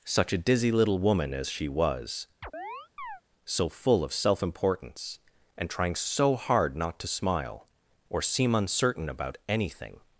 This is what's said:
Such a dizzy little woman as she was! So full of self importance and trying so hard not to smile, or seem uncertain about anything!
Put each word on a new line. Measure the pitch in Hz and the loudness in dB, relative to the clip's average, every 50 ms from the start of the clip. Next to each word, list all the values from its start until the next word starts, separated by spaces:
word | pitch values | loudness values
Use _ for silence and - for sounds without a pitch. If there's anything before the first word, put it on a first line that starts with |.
| _ | _
Such | - - - 92 - 101 | 0 0 0 2 2 0
a | |
dizzy | 87 85 123 127 120 117 117 | 0 4 4 4 4 4 4
little | 113 113 110 107 98 92 | 4 6 4 4 4 4
woman | 92 104 104 90 76 69 67 | 4 4 4 4 2 0 -2
as | 67 67 - | -4 -4 -6
she | - - 80 | -4 -4 -4
was! | 71 67 76 82 76 65 64 58 - - - - _ _ _ - - - 640 381 855 - - 1077 1077 _ - 1047 932 807 719 _ _ _ _ _ | -2 2 2 2 2 2 -2 -6 -10 -10 -12 -12 _ _ _ -14 -12 -10 -10 -10 -10 -10 -12 -14 _ _ -12 -12 -12 -12 -14 _ _ _ _ _
So | - - - 90 80 | -6 -2 -2 -2 -2
full | - - - 131 120 92 73 | -4 -2 2 4 4 4 2
of | 69 | -2
self | - - - 101 98 - | -4 0 2 2 2 2
importance | 101 90 82 - - 95 92 - - 64 - - - - - - _ _ _ _ _ _ _ - | 0 -4 -2 0 0 0 0 0 -6 -16 -14 -14 -14 -14 -14 -16 _ _ _ _ _ _ _ -8
and | 87 85 | -6 -6
trying | - - 90 87 82 | -2 -2 0 0 0
so | - - - - - 143 139 135 | -2 -4 -4 0 2 4 4 2
hard | 117 - - 127 110 87 71 65 | 0 0 2 2 4 4 2 0
not | 78 82 82 - _ | -2 -4 -4 -4 _
to | - - | -8 -6
smile, | - - 101 95 90 78 67 58 52 55 - _ _ _ _ _ _ _ _ _ | -6 -2 0 0 0 0 -2 -6 -10 -12 -16 _ _ _ _ _ _ _ _ _
or | - 82 | -4 -2
seem | - - - - 127 120 117 | -2 -2 0 2 2 4 4
uncertain | 110 101 95 - - 135 127 120 - 80 73 | 2 0 0 0 0 0 0 0 -2 -6 -6
about | 69 69 69 65 - - _ - | -4 -6 -6 -8 -8 -10 _ -4
anything! | 104 113 104 87 - - 60 52 50 50 _ _ _ | -2 -2 -2 -4 -6 -10 -14 -16 -16 -20 _ _ _